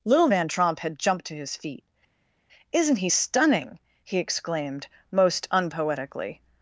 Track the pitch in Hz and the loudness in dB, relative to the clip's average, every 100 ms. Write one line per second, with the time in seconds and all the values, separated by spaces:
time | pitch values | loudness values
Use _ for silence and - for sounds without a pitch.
0 | 214 294 330 190 160 - 175 165 160 151 | 4 4 6 2 0 2 0 0 -8 -2
1 | 202 185 - 151 139 - 156 123 _ _ | -2 -2 -6 -12 -10 -10 -10 -12 _ _
2 | _ _ _ _ _ _ _ 339 302 233 | _ _ _ _ _ _ _ 0 2 2
3 | 180 - - 254 311 196 - 170 _ _ | 2 0 0 2 4 2 -2 -18 _ _
4 | - 185 - - - 165 143 139 - _ | -4 -4 -2 -6 -4 -4 -4 -8 -12 _
5 | _ 190 185 - - 185 175 160 151 139 | _ 2 2 2 0 0 0 -2 -2 -2
6 | 139 - 98 - _ _ | -6 -8 -8 -10 _ _